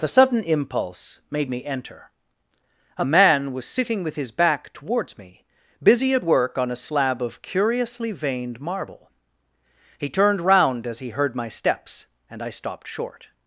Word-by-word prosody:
The 155 - 0
sudden 250 - +6
impulse 145 - -3
made 150 -3 -3
me 125 +2 -6
enter. 135 -3 -9 0.9
A - - -1
man 145 -3 +5
was 130 -1 -3
sitting 230 -6 +2
with 155 -3 -6
his 135 -6 -4
back 170 -3 +1
towards 210 - -4
me, 95 -2 -21 0.4
busy 265 +3 +6
at 260 - +1
work 130 -6 +1
on 125 -1 -1
a - - -4
slab 135 -4 +3
of 120 - -6
curiously 230 +3 -1
veined 125 -5 -5
marble. 180 - -8 0.9
He 145 - -4
turned 200 +3 +2
round 170 -10 +3
as 115 -1 -2
he 130 -2 -8
heard 140 +1 -2
my 120 -2 -5
steps 110 - 0 0.2
and - - -10
I - - -6
stopped - - -5
short. - - -9
150 Hz, 165 wpm, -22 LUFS, 125-195 Hz, 0.9 s, sudden